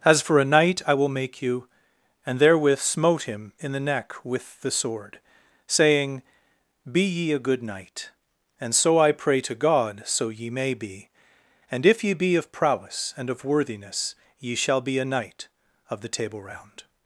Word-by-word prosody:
As 155 -1 +7
for 150 -3 +4
a 140 - +3
knight 155 +6 +5
I 145 - +5
will 140 +1 +1
make 130 -1 -6
you, 125 -1 -4 0.6
and 125 0 -4
therewith 150 -2 +6
smote 165 +1 +2
him 105 -4 -11
in 145 - -8
the 135 - -4
neck 140 -1 -3
with 125 +1 -8
the 135 - -4
sword, 105 -4 -3 0.5
saying, 140 -4 +3 0.7
Be 175 - +3
ye 170 -4 -2
a 145 - 0
good 130 0 -2
knight, 100 -5 -11 0.5
and 115 - -8
so 165 +6 +6
I 155 -1 +6
pray 140 -3 0
to - - -6
God 125 -10 +1
so - - 0
ye 115 +1 -10
may 130 +2 -3
be, 105 -5 -13 0.6
and 125 - -5
if 230 +1 +6
ye 200 -2 +1
be 180 0 +1
of 165 - -2
prowess - - -2
and 130 0 -9
of 130 +2 -7
worthiness 120 -9 -3 0.2
ye 120 -1 -7
shall 130 +3 +1
be 135 +1 -3
a 130 - -1
knight 130 -7 -6 0.4
of - - -8
the - - -11
Table 110 -2 -6
Round. 100 - -17
135 Hz, 185 wpm, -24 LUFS, 120-150 Hz, 0.7 s, As